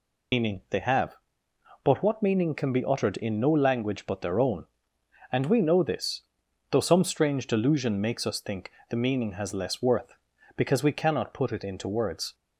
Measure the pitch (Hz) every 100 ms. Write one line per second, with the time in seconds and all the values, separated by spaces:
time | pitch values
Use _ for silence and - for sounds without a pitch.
0 | _ _ _ 123 113 95 _ 98 120 131
1 | 82 - _ _ _ _ _ - - 131
2 | 202 220 196 190 170 139 139 127 - 135
3 | 110 - 113 107 131 160 135 123 104 98
4 | - 95 90 98 135 87 - _ _ _
5 | _ _ - 127 135 233 156 180 160 -
6 | - - _ _ _ _ _ 139 - 175
7 | - - 151 139 - 113 120 156 123 101
8 | 110 113 110 - - 95 - _ _ 117
9 | 123 135 113 92 98 101 90 - 127 113
10 | - _ _ _ - - 127 135 147 -
11 | 156 147 104 - 127 107 101 95 107 107
12 | 104 80 - _ _